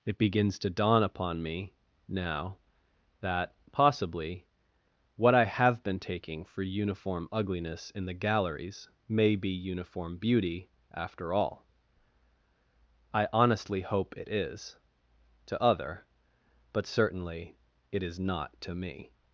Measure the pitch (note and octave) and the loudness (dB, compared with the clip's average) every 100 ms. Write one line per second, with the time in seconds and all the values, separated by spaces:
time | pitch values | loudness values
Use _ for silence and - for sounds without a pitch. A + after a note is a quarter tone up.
0 | - G2+ A2 G#2 G#2 - G2 F2 G#2 A2+ | -4 2 4 6 2 2 -4 2 6 6
1 | G2+ - F2+ E2 D#2+ E2 F#2+ _ _ _ | 4 0 -4 -2 -4 -4 -8 _ _ _
2 | - F#2+ F2 D2+ F2 F#2+ _ _ _ _ | -8 -4 -2 -4 -6 -10 _ _ _ _
3 | _ _ F#2+ F2+ F2+ _ _ - C#3+ C#3 | _ _ -2 -2 -4 _ _ 4 4 4
4 | F2+ E2+ D#2+ F#2 _ _ _ _ _ _ | -6 -4 -6 -8 _ _ _ _ _ _
5 | _ - A#2 B2 A2 - B2 A#2 G2+ G2 | _ 2 6 6 4 4 2 4 -4 -4
6 | - F2 - D#2+ - - F#2+ G2 G#2 F#2+ | -4 -8 -6 -10 -10 -6 -4 -2 -2 -2
7 | G2 F2 D#2+ A2 G2 F2+ E2 E2 - G2+ | -4 -4 -4 -4 -2 -4 -4 -8 -10 -8
8 | F#2 F2+ G#2 A2 F#2 D2 F2 - - _ | -6 -4 0 2 0 -4 -10 -12 -20 _
9 | - A2 G#2+ G#2 F#2+ F#2 F#2 F2+ E2+ F#2 | -2 4 6 4 0 -4 -4 -6 -6 -8
10 | E2+ F2 A2+ A#2+ F#2 E2+ - _ _ - | -8 -4 2 2 2 -4 -12 _ _ -10
11 | E2+ - E2+ F#2+ F#2 - _ _ _ _ | -8 -8 -2 0 0 -4 _ _ _ _
12 | _ _ _ _ _ _ _ _ _ _ | _ _ _ _ _ _ _ _ _ _
13 | _ G#2+ G#2+ A2 A#2+ A2 - G2 F#2 G2+ | _ 0 2 4 4 4 0 -4 0 -2
14 | F#2 - - G#2 D#2 G#2+ - - _ _ | -2 -8 -4 -4 -4 -8 -16 -20 _ _
15 | _ _ _ _ - - A#2+ F#2 C#2 - | _ _ _ _ -8 2 2 2 -2 -10
16 | _ _ _ _ _ _ _ G#2+ - - | _ _ _ _ _ _ _ -6 -2 2
17 | A2 F#2 F2 E2 E2+ - _ _ _ G2+ | 2 0 -6 -8 -10 -18 _ _ _ -4
18 | F2 E2+ F#2+ F2 D2 - F2 F2 F2+ C#2 | -2 -2 -2 -2 -6 -10 -8 -6 -8 -10
19 | - _ _ | -18 _ _